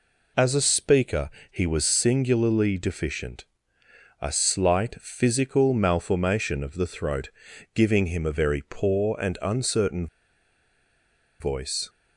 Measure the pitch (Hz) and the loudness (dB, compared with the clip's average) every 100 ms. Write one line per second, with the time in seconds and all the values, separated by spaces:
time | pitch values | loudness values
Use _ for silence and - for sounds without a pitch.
0 | _ _ _ - 127 143 - - - 143 | _ _ _ 2 2 2 0 -2 4 4
1 | 120 80 67 - - - 85 80 - - | 6 -2 -4 -10 -12 -2 0 2 0 2
2 | 117 131 127 120 117 110 107 92 95 - | 2 2 2 2 2 2 2 0 -4 -4
3 | 76 - 62 60 - _ _ _ _ - | -6 -6 -10 -14 -20 _ _ _ _ -20
4 | - _ 71 - - - 90 90 113 - | -20 _ -6 -2 -2 2 2 2 0 -8
5 | - - 123 117 131 139 135 123 95 87 | -18 -2 0 0 0 2 2 2 2 0
6 | - 92 90 107 - 71 69 82 90 - | 0 -2 0 -2 -2 -6 -6 -4 -6 -4
7 | 80 69 - _ - - - - 110 107 | -6 -4 -8 _ -20 -20 -8 2 4 4
8 | 90 85 78 78 76 73 - - 101 98 | 2 -2 -2 0 0 0 -6 -4 0 0
9 | 104 - 98 87 95 120 123 113 98 87 | 0 -2 -4 -4 -4 -2 -2 0 0 -2
10 | 85 _ _ _ _ _ _ _ _ _ | -8 _ _ _ _ _ _ _ _ _
11 | _ _ _ _ 73 67 65 - - _ | _ _ _ _ -6 -4 -6 -8 -10 _
12 | _ | _